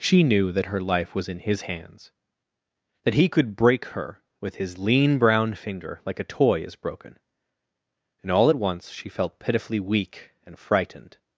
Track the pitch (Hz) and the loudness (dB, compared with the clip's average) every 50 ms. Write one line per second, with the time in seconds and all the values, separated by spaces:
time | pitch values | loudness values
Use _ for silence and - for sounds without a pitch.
0 | - - 185 180 165 139 110 101 95 92 87 98 90 90 104 98 92 95 90 87 | 2 4 6 6 6 6 4 4 2 2 0 -2 -2 -2 -4 -4 -2 0 0 0
1 | 85 - - 95 87 95 90 87 - 104 104 98 - - 90 82 - - - - | 0 -2 -6 -6 -6 -6 -10 -8 -2 -4 -4 -2 -4 -10 -10 -10 -12 -18 -20 -20
2 | - _ _ _ _ _ _ _ _ _ _ _ _ _ _ _ _ _ _ _ | -20 _ _ _ _ _ _ _ _ _ _ _ _ _ _ _ _ _ _ _
3 | _ - 113 139 180 185 - 160 139 110 101 - 113 120 131 120 - - - 101 | _ 0 2 4 2 4 4 0 0 0 0 4 4 4 4 2 -6 -10 -10 -10
4 | 76 - - _ _ _ _ _ - 98 - - 95 90 90 92 95 107 123 135 | -10 -10 -12 _ _ _ _ _ -10 -10 -6 -6 -8 -8 -8 -6 -2 0 2 2
5 | 143 143 143 131 117 113 110 110 110 113 104 - - 107 98 92 82 80 82 - | 4 2 2 4 4 4 4 2 0 -2 -4 -8 -10 -10 -10 -8 -10 -12 -12 -10
6 | _ 98 95 - 98 - - - 143 123 98 82 - - - _ - 82 76 - | _ -10 -8 -8 -10 -12 0 2 2 2 2 0 -4 -10 -14 _ -8 -10 -8 -8
7 | - - - _ _ _ _ _ _ _ _ _ _ _ _ _ _ _ _ _ | -18 -20 -20 _ _ _ _ _ _ _ _ _ _ _ _ _ _ _ _ _
8 | _ _ _ _ - 95 90 98 113 143 160 131 104 95 87 87 - - - - | _ _ _ _ -4 0 2 4 4 4 2 2 -2 -4 -4 -4 -12 -18 -18 -16
9 | - 101 - - 92 85 _ _ - - 117 110 - - 113 107 92 98 107 107 | -16 -12 -6 -6 -6 -6 _ _ -4 -2 -2 -2 -2 -2 -4 -4 -2 0 0 -2
10 | 95 _ - - - _ _ _ _ 92 85 - - - 104 98 90 - - 69 | -2 _ -12 -20 -20 _ _ _ _ -20 -20 -20 -2 0 0 0 0 -2 -10 -20
11 | 57 - - _ _ _ _ | -20 -20 -20 _ _ _ _